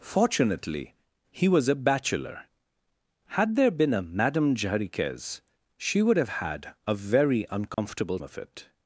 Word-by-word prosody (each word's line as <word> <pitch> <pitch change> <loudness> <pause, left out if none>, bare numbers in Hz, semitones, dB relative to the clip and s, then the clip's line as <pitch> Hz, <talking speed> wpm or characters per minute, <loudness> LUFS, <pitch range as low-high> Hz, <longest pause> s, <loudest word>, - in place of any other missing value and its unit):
Fortunately 75 -4 0 0.3
he 185 - +1
was 160 -8 +4
a 140 - +4
bachelor; 135 -1 -1 1.0
had 220 +2 +2
there 265 -1 +6
been 155 -6 +2
a - - 0
Madame 130 - +1
Jarriquez 100 - -4 0.4
she 200 - +1
would 230 +2 +4
have 140 -10 0
had - - -7
a 105 - +1
very 110 +3 +2
uncomfortable 105 -1 -4
of - - -15
it. - - -13
125 Hz, 135 wpm, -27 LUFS, 100-155 Hz, 1.0 s, there